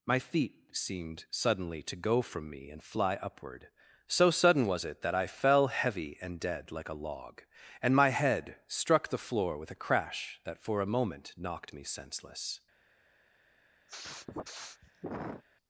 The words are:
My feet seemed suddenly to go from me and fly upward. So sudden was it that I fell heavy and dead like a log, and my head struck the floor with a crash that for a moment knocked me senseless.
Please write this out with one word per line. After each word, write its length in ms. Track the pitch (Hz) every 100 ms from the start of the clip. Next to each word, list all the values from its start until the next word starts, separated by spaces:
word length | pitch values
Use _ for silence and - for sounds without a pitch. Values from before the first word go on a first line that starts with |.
My 120 | - 127
feet 580 | - 170 117 - _
seemed 500 | - - 92 82 80 -
suddenly 540 | - 123 98 87 80
to 120 | -
go 280 | 90 104 120
from 260 | 123 82 78
me 220 | 71 71
and 100 | 76
fly 360 | - 110 95 98
upward. 480 | 98 - 69 64 - _ - _ -
So 240 | - 175
sudden 340 | 165 175 151
was 180 | 110 87
it 180 | 82 73
that 120 | 87
I 120 | 90 92
fell 400 | - 135 139 135
heavy 500 | - 127 104 76 -
and 200 | 90 87
dead 320 | 90 80 -
like 180 | 80 80
a 60 |
log, 480 | 76 76 69 60 - - - - -
and 140 | 127
my 140 | 135 139
head 480 | 123 143 101 71 - _
struck 420 | - - 160 -
the 100 | 123
floor 380 | - 117 90 76
with 140 | 80
a 100 | -
crash 580 | - 123 80 - - -
that 160 | - 85
for 220 | - 104
a 140 | 98
moment 380 | 120 113 71 - -
knocked 340 | 87 82 -
me 120 | 73
senseless. 760 | 69 - 67 - 71 - - - _ _ _ _ _ _ _ _ _ _ _ _ _ - - - - - - - - - - _ - - - - _ _